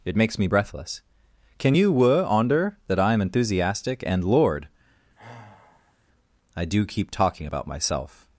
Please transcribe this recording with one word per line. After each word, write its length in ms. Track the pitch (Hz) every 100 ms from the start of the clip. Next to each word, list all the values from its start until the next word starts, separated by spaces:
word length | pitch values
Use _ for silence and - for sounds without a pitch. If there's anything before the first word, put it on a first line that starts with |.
It 120 | -
makes 240 | 90 110 -
me 80 |
breathless. 560 | 95 101 101 69 - - _ _ _ _ _ _
Can 180 | 135
you 180 | 147 202
were 320 | 135 123 151
onder 520 | 190 107 120 147 196 - -
that 120 | 92
I 140 | 101
am 80 | 113
enthusiastic 800 | 92 123 117 92 90 101 - 127
and, 180 | - 92
Lord! 460 | 87 131 131 73 69 _ _ _ _ _ 113 120 107 87 _ _ _ _ _ _ _ _ _
I 100 | -
do 200 | 85 101
keep 260 | 104 - 92
talking 360 | - 95 -
about 240 | 73 71 -
myself. 580 | 71 - 76 67 - _